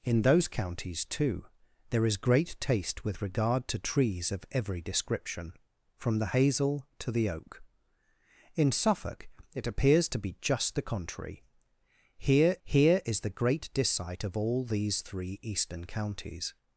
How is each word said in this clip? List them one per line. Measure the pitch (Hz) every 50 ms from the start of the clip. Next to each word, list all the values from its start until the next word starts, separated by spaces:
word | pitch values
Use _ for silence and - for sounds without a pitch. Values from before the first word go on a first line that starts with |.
| _
In | 123 117 117 107
those | 127 151 180 -
counties, | - - - 98 90 87 - - 92 82 - -
too, | _ - - 147 135 - - - - _ _ _ _ _ _ _ -
there | - 113 113
is | 113 104
great | 95 - 123 123 139 175 - - -
taste | - - 127 101 85 - - - -
with | 104 98 -
regard | 104 95 92 123 110 113 123 131 -
to | - -
trees | 101 - - - 143 135 113 92 87 85 -
of | 101 95 - -
every | - - 95 104 95 85
description, | 82 90 90 - - - 117 - _ - - 87 85 85 - - _ _ _ _ _ _ _
from | _ - 120 110
the | 110 110 95
hazel | - 131 135 143 135 - 143 143 147 143 - _ _ _
to | - -
the | 110 117 110 101
oak. | 82 80 - - - - - _ _ _ _ _ _ _ _ _ _ _ _ _ _ _ _ _ _
In | 165 151 139
Suffolk | - - - 226 196 - - - - - - - - - - _ -
it | 135 -
appears | 120 104 - - 135 147 170 170 -
to | - 113
be | 98 - - _
just | - - 139 117 - - -
the | 147
contrary: | - - 123 98 85 82 - - 85 80 92 - _ _ _ _ _ _ _ _ _ _ _ _ _ _ _
here | - - - 135 143 156 175 185 - _
here | - - 139 143 160 175 190 -
is | - 110 -
the | - 107
great | - - 117 120 143 160 - - _
dissight | 135 127 - - - 90 85 87 - -
of | 95 87
all | 107 107 113 123 131 127
these | 117 110 104 104 104 98 -
three | - - 98 92 92 92 95 - -
eastern | 113 101 - - - 90 82 85
counties. | - - 110 107 104 101 - - - 80 85 - - - _ _ _ _